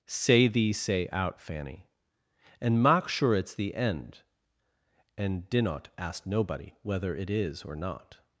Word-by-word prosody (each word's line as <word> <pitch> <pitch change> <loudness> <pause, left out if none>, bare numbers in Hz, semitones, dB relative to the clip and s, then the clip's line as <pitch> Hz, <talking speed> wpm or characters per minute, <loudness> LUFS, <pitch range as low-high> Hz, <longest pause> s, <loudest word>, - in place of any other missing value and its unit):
'Say 120 +1 +6
thee 110 -2 +2
say 95 -4 0
out, 95 0 -2
Fanny, 75 -5 -11 0.7
and 115 -1 +3
mak' 160 +8 +6
sure 125 -7 +3
it's 95 - -2
the 100 -1 -4
end, - - -3 1.0
and 95 -2 -4
dinnot 110 -12 0
ask - - -7
nobody 105 0 -3
whether 95 -3 -3
it 95 -1 -7
is 105 -8 -2
or 75 - -10
not. 90 +3 -9
100 Hz, 145 wpm, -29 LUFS, 90-110 Hz, 1.0 s, Say